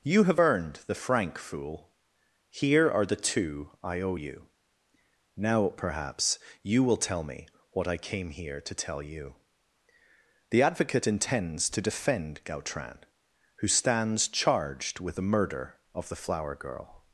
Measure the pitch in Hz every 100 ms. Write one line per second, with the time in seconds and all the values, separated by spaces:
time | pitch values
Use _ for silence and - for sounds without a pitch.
0 | 139 202 185 175 165 104 80 73 - 101
1 | - 127 87 - - 80 71 80 _ _
2 | _ _ _ _ _ - 143 147 160 101
3 | 98 101 - - 82 73 78 - 92 90
4 | 95 90 73 76 78 _ _ _ _ _
5 | _ _ _ - 107 113 98 - 92 78
6 | 71 - - - - - 98 117 127 104
7 | - 90 76 64 76 _ _ 95 87 85
8 | - 101 87 76 80 71 - 95 - 71
9 | 73 80 69 - _ _ _ _ _ _
10 | _ _ _ _ _ 113 147 175 165 123
11 | - 104 - 123 87 76 - - 101 -
12 | - 117 78 73 - 73 - 80 62 62
13 | - _ _ _ _ _ 104 - 131 113
14 | 110 110 - - - 120 73 67 - -
15 | 90 82 95 107 90 65 65 - _ 90
16 | - 98 - 85 76 71 71 64 - -
17 | _